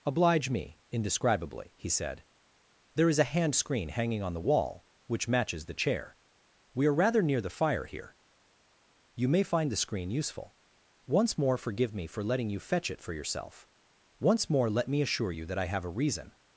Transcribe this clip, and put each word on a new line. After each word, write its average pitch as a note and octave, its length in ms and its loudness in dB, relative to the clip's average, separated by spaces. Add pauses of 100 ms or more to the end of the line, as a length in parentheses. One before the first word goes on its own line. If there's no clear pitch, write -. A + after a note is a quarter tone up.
"Oblige D#3+ 460 2
me G#2+ 300 -4 (120)
indescribably," F#2+ 840 0
he - 140 -8
said. C#2+ 340 -4 (720)
"There E3 140 4
is D3 100 2
a C3+ 120 4
hand D#3 240 2
screen G2 340 -2
hanging A#2 340 -2
on F2+ 100 -2
the E2+ 140 -4
wall, A#2 380 0 (200)
which A#2 220 -2
matches A#2 400 -2
the E2 80 -8
chair. - 420 -4 (560)
We C3+ 140 2
are D3 60 4
rather G#3+ 280 4
near C#3+ 200 2
the F#2+ 100 -6
fire B2 340 0
here. - 300 -14 (1000)
You B2 140 0
may F3+ 160 4
find D#3+ 260 0
the G#2+ 60 -2
screen F#2 340 -4
useful. - 460 -6 (500)
Once F#3+ 320 2
more C3 200 4
forgive A2 360 0
me F2+ 120 -2
for G#2 180 -6
letting A#2 260 0
you G2+ 100 -2
fetch - 300 -2
it - 120 -8
for F2 120 -6
yourself. - 540 -8 (520)
Once G3 300 2
more C3 200 4
let A2+ 180 0
me C#3+ 140 2
assure A2+ 300 -2
you D#2+ 160 -4
that F2+ 120 -4
I F#2 80 0
have F#2 180 -2
a F2 100 -6
reason." A2 400 -2 (220)